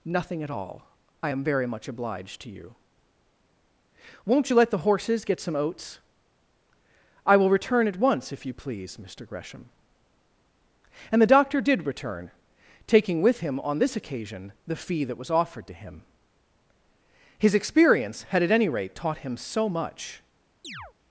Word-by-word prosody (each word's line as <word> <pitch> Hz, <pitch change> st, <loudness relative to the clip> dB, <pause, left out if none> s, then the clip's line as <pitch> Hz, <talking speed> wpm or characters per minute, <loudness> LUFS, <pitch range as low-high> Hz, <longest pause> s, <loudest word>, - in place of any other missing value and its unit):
"Nothing 175 Hz, -1 st, -4 dB
at 150 Hz, -1 st, -8 dB
all, 95 Hz, -8 st, -11 dB, 0.2 s
I 155 Hz, -, -3 dB
am 135 Hz, -1 st, -3 dB
very 135 Hz, -4 st, 0 dB
much 110 Hz, -2 st, -9 dB
obliged 115 Hz, -7 st, -9 dB
to -, -, -14 dB
you." -, -, -17 dB, 1.5 s
"Won't 265 Hz, +4 st, +2 dB
you 250 Hz, -, +1 dB
let 235 Hz, 0 st, +6 dB
the 205 Hz, -2 st, -3 dB
horses 210 Hz, +2 st, +1 dB
get 195 Hz, -, -2 dB
some 165 Hz, -5 st, -5 dB
oats?" 150 Hz, +4 st, -5 dB, 1.2 s
"I 200 Hz, 0 st, +8 dB
will 195 Hz, -1 st, +4 dB
return 225 Hz, +3 st, +2 dB
at 185 Hz, -2 st, -6 dB
once, 260 Hz, -, +1 dB
if 140 Hz, -, -11 dB
you 130 Hz, -, -6 dB
please, 110 Hz, -, -11 dB
Mister -, -, -16 dB
Gresham." -, -, -14 dB, 1.4 s
And 225 Hz, +1 st, +4 dB
the 230 Hz, +4 st, +8 dB
doctor 280 Hz, 0 st, +5 dB
did 275 Hz, -1 st, +1 dB
return, -, -, -7 dB, 0.6 s
taking 210 Hz, -7 st, +4 dB
with 240 Hz, +2 st, +3 dB
him, 140 Hz, -5 st, -4 dB
on 145 Hz, +1 st, -4 dB
this 260 Hz, -3 st, 0 dB
occasion, 110 Hz, -, -9 dB
the 165 Hz, -1 st, -5 dB
fee 160 Hz, -5 st, -4 dB
that 125 Hz, -2 st, -8 dB
was 130 Hz, +5 st, -11 dB
offered 170 Hz, +1 st, -1 dB
to -, -, -16 dB
him. -, -, -18 dB, 1.3 s
His 215 Hz, -1 st, +4 dB
experience 315 Hz, -, +3 dB
had 180 Hz, -2 st, +1 dB
at 175 Hz, -, +1 dB
any 220 Hz, -2 st, +4 dB
rate 95 Hz, -10 st, -5 dB
taught 160 Hz, -1 st, -5 dB
him 130 Hz, -5 st, -8 dB
so 220 Hz, -, -3 dB
much. 165 Hz, -4 st, -7 dB
170 Hz, 160 wpm, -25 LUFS, 135-220 Hz, 1.5 s, I